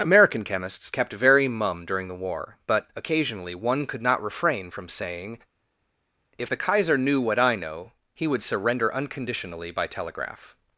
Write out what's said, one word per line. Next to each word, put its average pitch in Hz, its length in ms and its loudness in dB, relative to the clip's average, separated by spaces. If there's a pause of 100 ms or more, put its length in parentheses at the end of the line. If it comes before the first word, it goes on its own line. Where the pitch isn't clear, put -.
American 180 420 6
chemists 95 460 -6
kept - 240 -2
very 135 340 6
mum 101 380 -2
during 95 220 -2
the 92 140 -8
war 87 440 -6
but 107 300 2
occasionally 117 580 -2
one 120 320 0
could 120 160 -8
not 123 180 2
refrain 104 520 -4
from 90 180 -12
saying: 92 520 -8 (1000)
"If 120 100 -6
the 131 80 -2
Kaiser 170 420 2
knew 135 240 2
what 110 160 2
I 123 200 4
know 85 340 -8 (240)
he 160 140 -4
would 123 160 0
surrender 113 500 0
unconditionally 110 760 -6
by 87 160 -2
telegraph." - 680 -8 (240)